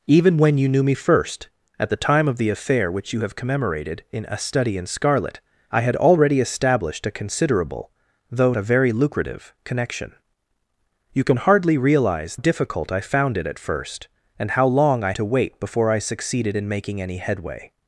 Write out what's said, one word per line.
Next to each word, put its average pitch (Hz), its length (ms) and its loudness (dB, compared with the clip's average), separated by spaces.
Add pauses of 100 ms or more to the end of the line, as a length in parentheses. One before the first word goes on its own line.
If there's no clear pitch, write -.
Even 165 300 6
when 151 200 4
you 135 100 2
knew 135 160 2
me 139 100 2
first, - 560 0 (300)
at 107 100 -2
the 104 60 0
time 151 320 2
of 127 100 -2
the 113 120 0
affair 104 420 0
which 98 220 -6
you 117 80 -2
have 101 140 -6
commemorated 92 760 -4
in 110 180 -8
'A 104 100 -8
Study 120 360 -2
in 92 120 -6
Scarlet,' 135 540 -2 (320)
I 117 80 2
had 123 140 0
already 147 460 4
established 120 640 -2
a 104 60 -2
considerable, 85 800 -2 (380)
though 127 260 2
a 104 60 -2
very 120 300 2
lucrative, 107 600 -2 (120)
connection. 117 500 -6 (1000)
You 135 120 0
can 127 140 4
hardly 175 380 4
realize, 123 600 2
difficult 120 560 -2
I 95 100 -2
found 139 360 0
it 82 80 -4
at 76 140 -6
first, - 480 -8 (320)
and 110 120 -4
how 131 140 2
long 131 380 2
I 95 120 -2
to 110 100 -2
wait 117 320 -2
before 110 320 -2
I 110 80 2
succeeded 107 600 -4
in 104 120 -4
making 101 320 -6
any 92 180 -8
headway. 82 540 -8 (160)